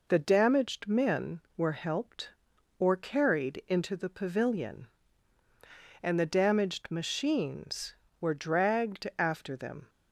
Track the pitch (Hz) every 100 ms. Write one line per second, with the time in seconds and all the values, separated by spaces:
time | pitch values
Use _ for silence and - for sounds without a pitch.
0 | _ 175 143 196 226 277 247 - 202 220
1 | 262 143 131 165 _ - 165 147 170 160
2 | - - - _ _ _ _ _ 185 185
3 | - 269 285 160 135 147 - 180 170 185
4 | 185 - 190 190 240 214 113 - 123 _
5 | _ _ _ _ _ _ - - - -
6 | 175 170 165 190 196 214 196 - - 165
7 | 160 - 285 302 147 135 - - - -
8 | _ _ 165 147 160 165 196 226 226 196
9 | 202 - 170 160 - 131 123 135 - _
10 | _